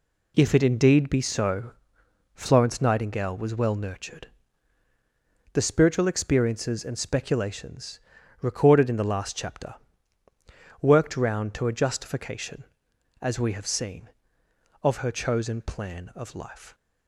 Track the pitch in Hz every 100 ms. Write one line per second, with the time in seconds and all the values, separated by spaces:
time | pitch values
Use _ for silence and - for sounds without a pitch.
0 | _ _ _ - 143 139 135 120 135 147
1 | 139 135 - - 101 95 117 _ _ _
2 | _ _ _ _ - 131 120 - 127 110
3 | 110 104 98 95 110 110 113 104 101 90
4 | - - - _ _ _ _ _ _ _
5 | _ _ _ _ _ - - - 165 175
6 | 180 - - 135 117 110 - 113 - 120
7 | - 131 - 131 101 - - - - -
8 | _ - _ _ 127 - 143 147 127 113
9 | 104 101 98 - 95 - - - _ _
10 | _ _ _ _ - _ - - 139 151
11 | 156 - 120 107 107 - 120 113 135 -
12 | - 135 - 113 - - - _ _ _
13 | _ _ 127 120 117 101 101 - 107 92
14 | - _ _ _ _ _ _ _ 143 -
15 | 123 - - 117 113 113 - - 101 85
16 | 92 - 120 104 - - - _ _ _